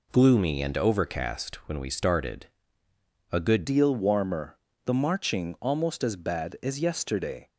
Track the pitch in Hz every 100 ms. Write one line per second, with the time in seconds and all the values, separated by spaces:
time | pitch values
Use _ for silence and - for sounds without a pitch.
0 | _ 127 131 117 87 71 69 71 101 101
1 | 85 - 60 57 - - - 76 67 -
2 | 92 85 62 52 - _ _ _ _ _
3 | _ _ _ 87 82 110 82 139 143 123
4 | 95 104 95 85 71 _ _ _ - 127
5 | 147 190 - 98 85 - 127 151 165 -
6 | 123 95 85 85 82 - 131 139 170 170
7 | - 104 80 64 -